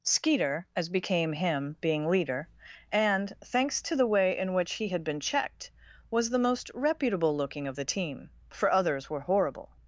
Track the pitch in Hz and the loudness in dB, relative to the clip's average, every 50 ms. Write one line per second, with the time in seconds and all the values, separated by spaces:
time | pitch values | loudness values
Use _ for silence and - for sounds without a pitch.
0 | _ - - - - 311 311 220 160 139 143 160 180 _ _ 185 170 170 180 185 | _ 0 -2 0 2 2 2 4 2 0 0 -4 -6 _ _ -4 -4 0 -2 -2
1 | 185 - 190 170 165 160 151 147 180 180 156 139 139 143 156 _ - 160 156 151 | 0 2 0 2 2 0 0 0 0 0 0 0 -2 -4 -6 _ 0 0 0 0
2 | 151 160 185 190 165 135 127 131 160 - - - - - - - - _ - 214 | 0 2 2 0 0 0 -4 -6 -6 -10 -18 -20 -20 -20 -20 -20 -10 _ 0 2
3 | 214 214 196 190 202 202 - - - - - 247 262 285 - - - - 339 269 | 2 2 2 0 -2 -4 -8 -14 -12 -2 0 0 0 0 -2 -4 -4 -2 2 2
4 | 254 226 208 196 190 185 - - 185 190 185 185 175 - - - 220 196 180 170 | 2 4 4 4 4 4 2 0 -2 0 0 0 0 -2 -4 -6 -4 -2 -2 -2
5 | 156 160 147 151 - - - 285 - - - - - - _ - - - - - | -2 -2 -4 -4 -4 -2 -2 -2 -2 -2 -10 -14 -18 -18 _ -20 -20 -20 -20 -20
6 | - - 226 233 233 226 247 254 247 247 247 247 - - - 247 262 302 320 - | -10 -2 0 0 0 2 0 2 2 2 2 0 -4 -12 -8 -2 0 0 0 2
7 | 285 247 202 175 165 156 147 147 143 139 - 147 143 139 127 143 139 - - 196 | 0 0 2 4 2 2 2 2 -2 -2 -4 -6 -6 -4 -4 -4 -4 -4 -2 -2
8 | 180 156 135 - - - - - - - - - - - 170 190 185 170 143 135 | -4 -4 -6 -10 -12 -18 -20 -20 -20 -20 -4 0 2 4 4 4 4 2 0 -2
9 | 131 - 156 139 143 170 190 202 180 143 - - - - - - - | -4 -6 -8 -6 -2 0 2 2 2 0 -2 -8 -16 -16 -20 -20 -20